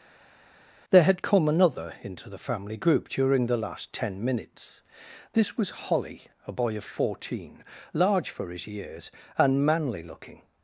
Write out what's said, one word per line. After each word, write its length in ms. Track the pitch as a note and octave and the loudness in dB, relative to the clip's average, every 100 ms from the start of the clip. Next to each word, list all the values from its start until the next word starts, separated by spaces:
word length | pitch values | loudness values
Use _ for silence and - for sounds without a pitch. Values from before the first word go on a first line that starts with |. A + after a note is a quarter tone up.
| - - - - - - - - _ | -20 -20 -20 -20 -20 -20 -20 -20 _
There 120 | F#3 | 8
had 220 | D#3 F#3 | 8 2
come 260 | - G3 D3+ | 4 4 4
another 460 | D#3+ F3+ B2 E2 - | 4 4 2 -10 -8
into 260 | G#2 F2+ A2 | -10 -10 -12
the 80 | G2 | -10
family 400 | - G#2+ G2+ A2 | -6 -6 -6 -2
group 320 | E3+ C3+ - | 2 2 0
during 380 | - C3+ C3+ A#2+ | -2 2 2 2
the 100 | A#2+ | 0
last 340 | G#2 D#2 - | -2 -8 -12
ten 320 | - A2 F#2+ | -6 -4 -2
minutes. 600 | A#2+ A#2+ E2 - - - _ - - - - | -2 -2 -4 -20 -20 -20 _ -20 -20 -20 -2
This 240 | A3+ G#3+ - | 0 0 0
was 320 | G3+ - - | -4 -6 -2
Holly, 360 | D#3 E2 - - _ - | 0 0 -10 -18 _ -10
a 60 | |
boy 240 | G#2 A#2+ G#2+ | -2 -2 -2
of 80 | |
fourteen, 800 | - - B2 G2+ - A2+ D#2+ - - - - | -8 -2 -2 -2 -6 -6 -8 -16 -20 -20 -10
large 340 | C#3 F#3+ F#3+ - | 0 2 2 -2
for 220 | - F2+ | -8 -6
his 160 | F2 - | -6 -8
years, 440 | G#2 E2 E2 - - - - | -8 -8 -12 -14 -20 -8 2
and 260 | C#3 C3+ | 4 4
manly 380 | C#3+ E3 D3 F#2 | 2 2 0 -4
looking. 400 | E2 D#2 - D#2 _ _ | -8 -14 -16 -20 _ _